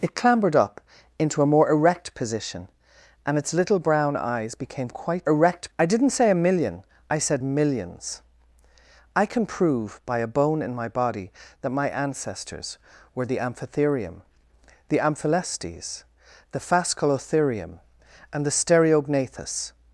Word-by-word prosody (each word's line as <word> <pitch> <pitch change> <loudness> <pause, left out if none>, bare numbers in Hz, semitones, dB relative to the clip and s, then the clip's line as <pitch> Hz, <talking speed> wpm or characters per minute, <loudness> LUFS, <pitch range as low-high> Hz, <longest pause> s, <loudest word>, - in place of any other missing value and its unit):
It 175 - -3
clambered 225 -9 +4
up 100 - +3 0.4
into 155 -1 +1
a 145 +1 +5
more 155 +1 +6
erect 170 +3 +3
position, 110 -6 -6 0.6
and 145 +1 0
its 145 +2 -2
little 185 +4 +3
brown 150 -3 +2
eyes 120 -1 -4
became 130 -2 -8
quite 170 +7 -4
erect. 170 +3 +3
"I 160 - +5
didn't 240 +8 +3
say 235 -2 +4
a 185 -4 +4
million; 155 - +1 0.3
I 150 - +1
said 145 -3 0
millions! 135 - -2 0.9
I 195 +3 +5
can 225 -1 -2
prove 125 - -1
by 120 -2 -2
a 115 - -1
bone 145 +6 +1
in 125 - -5
my 115 -1 -5
body 115 -7 -3 0.3
that 135 - -3
my 140 +2 -1
ancestors 140 +1 -6 0.4
were 125 0 -3
the 125 0 -3
Amphitherium, 125 - -3 0.7
the - - +3
Amphilestes, 150 - -2 0.5
the - - -5
Phascolotherium, 140 - 0 0.5
and 145 -1 -3
the 145 - 0
Stereognathus!" 150 -5 +2
145 Hz, 140 wpm, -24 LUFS, 125-165 Hz, 0.9 s, more